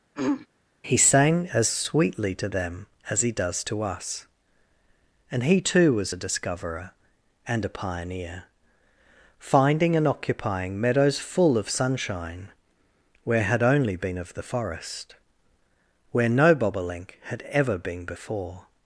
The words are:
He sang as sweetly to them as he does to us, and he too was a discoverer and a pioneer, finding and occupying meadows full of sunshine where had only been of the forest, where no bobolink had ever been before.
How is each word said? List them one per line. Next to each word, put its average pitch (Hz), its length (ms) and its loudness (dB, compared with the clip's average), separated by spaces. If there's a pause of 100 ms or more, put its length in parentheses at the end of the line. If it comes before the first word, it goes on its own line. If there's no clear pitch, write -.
(840)
He 123 120 2
sang 160 540 4
as 117 160 2
sweetly 147 680 0
to - 120 -6
them 92 380 -4 (240)
as 113 140 -2
he 120 80 0
does 90 320 -4
to 107 200 -4
us, - 440 -6 (1040)
and 123 120 -2
he 180 180 4
too 170 320 6
was 98 200 -2
a 90 60 -6
discoverer 87 720 -6 (580)
and 113 160 -2
a 95 60 -4
pioneer, 90 760 -8 (920)
finding 156 580 4
and 156 120 4
occupying 98 720 -2
meadows 139 400 4
full 165 360 2
of 101 140 0
sunshine 95 800 -4 (720)
where 113 200 2
had 113 180 2
only 123 340 4
been 90 220 -4
of 87 160 -8
the - 80 -10
forest, - 720 -8 (960)
where 120 200 2
no 147 260 6
bobolink 92 680 -4
had - 180 -10
ever 127 340 0
been 90 260 -8
before. 90 640 -8 (200)